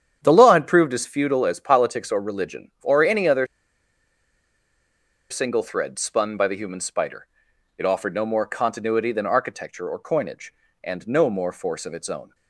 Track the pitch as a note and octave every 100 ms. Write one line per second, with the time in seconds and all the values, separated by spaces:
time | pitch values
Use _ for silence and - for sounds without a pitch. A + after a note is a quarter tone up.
0 | _ _ - F3 B3 F3 C3+ F3 D#3 B2
1 | - C#3+ C#3+ C3 G2 F2 - C3 A#2+ A#2+
2 | - G#2 G2+ G2 F2 A#1+ - _ - C#3+
3 | D#3+ G#3+ F3 C3 C3 _ _ _ _ _
4 | _ _ _ _ _ _ _ _ _ _
5 | _ _ _ - B2+ A#2 - F#2 C#2+ C2+
6 | - A2+ G#2 G#2 G2 G2 G2+ F#2 - -
7 | D2+ A1 - _ _ _ _ - F2+ F#2+
8 | G#2 F2+ A2 A2 G#2 - A#2 G#2+ A2 A2+
9 | A#2 G#2+ G2+ B2 B2+ - D#2 - F2 E2
10 | - D#3+ F#2 - - _ _ _ - F2+
11 | F#2+ C#3+ D3 F#2+ G#2 - F2+ D#2+ E2+ E2
12 | - D2+ - _